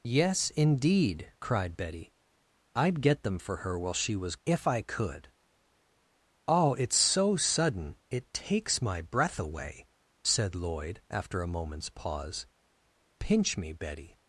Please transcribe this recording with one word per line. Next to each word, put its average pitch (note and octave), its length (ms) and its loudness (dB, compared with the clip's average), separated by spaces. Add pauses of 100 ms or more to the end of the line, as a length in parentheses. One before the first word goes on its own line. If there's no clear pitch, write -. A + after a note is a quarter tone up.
"Yes, D#3 480 2
indeed!" D3 880 4
cried F#2 380 -2
Betty. E2 340 -8 (640)
"I'd D#3+ 260 2
get C#3+ 200 4
them F#2+ 160 -2
for F2 200 -4
her F2+ 200 -4
while F2 160 -2
she - 220 0
was F2+ 300 -4
if E3+ 220 2
I A#2+ 160 0
could." - 460 -4 (1200)
"Oh, D#3 280 4
it's C3 220 0
so G3 380 4
sudden, G2+ 640 0 (140)
it B2+ 240 -6
takes - 480 -2
my F#2 180 -2
breath B2 380 0
away," D2+ 480 -8 (360)
said G2 320 2
Lloyd, E2 540 -6
after F#2 320 -4
a F2 140 -4
moment's D2+ 340 -6
pause. D2+ 560 -8 (720)
"Pinch - 380 2
me, D#2+ 160 -6
Betty! D2+ 460 -10 (100)